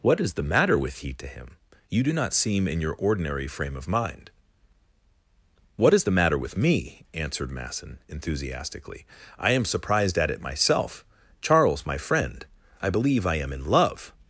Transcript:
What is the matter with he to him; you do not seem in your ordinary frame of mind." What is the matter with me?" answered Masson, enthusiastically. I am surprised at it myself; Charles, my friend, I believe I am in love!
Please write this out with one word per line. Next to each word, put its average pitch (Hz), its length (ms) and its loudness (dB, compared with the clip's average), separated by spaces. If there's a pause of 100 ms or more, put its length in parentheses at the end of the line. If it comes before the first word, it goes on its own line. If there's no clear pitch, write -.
What - 180 4
is 90 140 0
the - 80 -4
matter 95 380 2
with 65 240 -6
he 65 140 -8
to 64 140 -12
him; 62 280 -16 (340)
you 123 140 2
do 143 80 2
not 160 220 -2
seem 98 340 0
in 80 140 -2
your 78 120 -2
ordinary 82 540 -2
frame 71 300 -6
of 67 100 -10
mind." 107 420 -4 (1500)
What 131 160 8
is 202 100 4
the 92 160 2
matter 82 180 4
with 65 200 -6
me?" 123 560 0
answered 71 360 -6
Masson, 64 500 -10 (100)
enthusiastically. 67 960 -8 (340)
I 117 140 2
am 127 100 2
surprised 104 540 0
at 78 140 2
it 50 100 -6
myself; - 640 -2 (340)
Charles, 139 460 4
my 71 120 -4
friend, 76 480 -4 (360)
I 98 80 -2
believe 113 360 2
I 82 120 0
am 69 160 -4
in 67 100 -8
love! 127 480 2 (180)